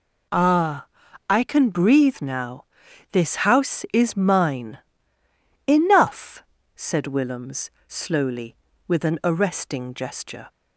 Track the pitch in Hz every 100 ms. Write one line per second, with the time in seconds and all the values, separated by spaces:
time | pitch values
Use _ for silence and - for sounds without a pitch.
0 | _ _ _ 175 180 175 160 143 - _
1 | _ - - 208 247 285 254 175 185 285
2 | 285 - 139 131 123 127 _ _ _ -
3 | _ 185 160 - 202 254 269 - - 226
4 | 240 196 190 190 165 131 113 - _ _
5 | _ _ _ _ _ _ - 302 349 392
6 | - - - - _ _ _ - - 151
7 | 139 135 127 123 127 139 - _ _ -
8 | - 160 135 120 117 _ _ _ - 170
9 | 160 165 175 165 196 - - 135 127 123
10 | 131 - - 120 - _ _